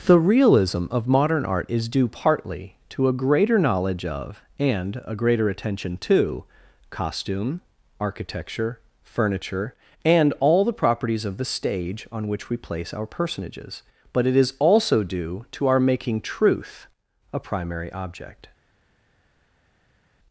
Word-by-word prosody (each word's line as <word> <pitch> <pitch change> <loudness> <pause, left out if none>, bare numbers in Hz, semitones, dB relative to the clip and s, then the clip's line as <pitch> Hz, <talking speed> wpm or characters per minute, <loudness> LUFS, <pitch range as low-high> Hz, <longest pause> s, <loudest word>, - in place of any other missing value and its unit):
The 180 -2 +9
realism 170 - +5
of 120 -1 -2
modern 145 +4 +3
art 90 -3 -2
is 115 -1 -1
due 125 +2 +2
partly 105 - -2
to 135 - 0
a 130 - +3
greater 145 - +3
knowledge 95 - 0
of, 70 -6 -7 0.2
and 105 -6 -1
a 110 - -6
greater 120 0 +2
attention 100 -3 -5
to, - - +1 0.4
costume, 115 - -4 0.4
architecture, 115 +1 -5 0.2
furniture, 100 0 -3 0.3
and 160 -3 +5
all 165 +8 +5
the 235 - 0
properties 115 - 0
of 100 -3 -5
the 130 - -4
stage 95 -3 -4
on 110 -2 -6
which 105 0 -5
we 120 - -2
place 85 -7 -8
our 110 - -5
personages, 110 - -7 0.3
but 125 -1 +1
it 130 0 +2
is 135 0 +4
also 185 - +5
due 90 +3 -6
to 140 - -2
our 130 0 +5
making 130 -3 +1
truth - - 0 0.4
a - - -3
primary 85 -2 -6
object. 95 -1 -11
115 Hz, 135 wpm, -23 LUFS, 95-135 Hz, 0.4 s, The